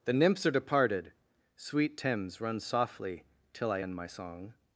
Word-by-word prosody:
The 120 - +2
nymphs 175 +6 +5
are - - +6
departed. 130 -8 +2 0.4
Sweet 150 +1 0
Thames, 105 - -3
run 115 -1 -2
softly, 115 -7 -2 0.3
till - - -2
I 95 - -1
end 95 -1 -5
my 85 0 -7
song. 90 +3 -12
115 Hz, 165 wpm, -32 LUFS, 95-135 Hz, 0.4 s, are